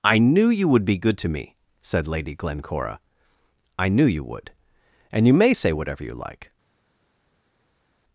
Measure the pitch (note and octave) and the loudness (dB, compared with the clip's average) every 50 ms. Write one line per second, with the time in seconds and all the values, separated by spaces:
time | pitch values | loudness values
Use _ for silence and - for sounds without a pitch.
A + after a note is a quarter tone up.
0 | - G2+ A2 A2 A#2 B2 D3 F#3+ A3 A#3 A#3 G3+ G3 D#3+ C3 A#2 G2 G2 G2+ F2+ | 2 2 4 4 4 4 4 4 4 2 2 2 2 2 2 2 2 0 -2 0
1 | - A2 G#2 - - E2+ D#2 C#2+ A1+ - _ _ _ _ _ _ - - - F2 | 0 -2 -2 -2 -4 -6 -6 -6 -10 -14 _ _ _ _ _ _ -10 -4 -4 -4
2 | D2+ D#2+ D#2+ D#2+ D2 D2 D2 - - D#2+ D2 D2 C#2+ - E2 D2 B1+ G#1+ A1 - | -4 -4 -6 -6 -8 -10 -12 -8 -8 -8 -8 -8 -10 -8 -8 -8 -8 -8 -12 -14
3 | _ _ _ _ _ _ _ _ _ _ _ _ _ _ _ - F#2 F#2+ G2 A#2+ | _ _ _ _ _ _ _ _ _ _ _ _ _ _ _ -4 -2 0 2 2
4 | D#3 C3 E2+ D2+ C2+ A1+ A#1 - _ - _ _ _ _ _ _ _ _ _ _ | 2 2 0 -2 -8 -10 -14 -16 _ -20 _ _ _ _ _ _ _ _ _ _
5 | _ _ - A2 A2+ B2 C3 F3 G#3+ B3+ B3 - - G2 D#2+ D2+ D2+ D2 C#2 - | _ _ -2 2 4 6 6 6 4 2 2 2 0 -2 -2 -2 -6 -8 -8 -10
6 | C#2+ A1+ A#1 A#1+ - - - _ - _ _ _ _ _ _ _ _ _ _ _ | -12 -12 -12 -12 -12 -14 -16 _ -20 _ _ _ _ _ _ _ _ _ _ _
7 | _ _ _ _ _ _ _ _ _ _ _ _ _ _ _ _ _ _ _ _ | _ _ _ _ _ _ _ _ _ _ _ _ _ _ _ _ _ _ _ _
8 | _ _ | _ _